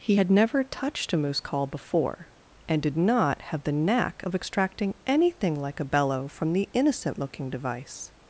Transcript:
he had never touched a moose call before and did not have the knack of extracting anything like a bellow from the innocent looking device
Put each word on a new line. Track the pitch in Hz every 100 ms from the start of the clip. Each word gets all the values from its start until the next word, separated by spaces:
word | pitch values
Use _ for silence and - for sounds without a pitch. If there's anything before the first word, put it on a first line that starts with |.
he | -
had | 202 185
never | 196 226 277
touched | 262 - 269 - -
a | 160
moose | 143 139
call | - 139 139
before | 147 - 170 135 - - - - - -
and | 156
did | 151
not | 151 190 247 151 -
have | - 151
the | 151
knack | 147 165 240 - -
of | - 180
extracting | - - 190 - 196 - -
anything | 285 349 - 160 147
like | 143 -
a |
bellow | 139 143 139 131 139
from | - 160
the | 180 -
innocent | 240 294 - 185 -
looking | 139 - 135
device | 131 131 123 139 - - -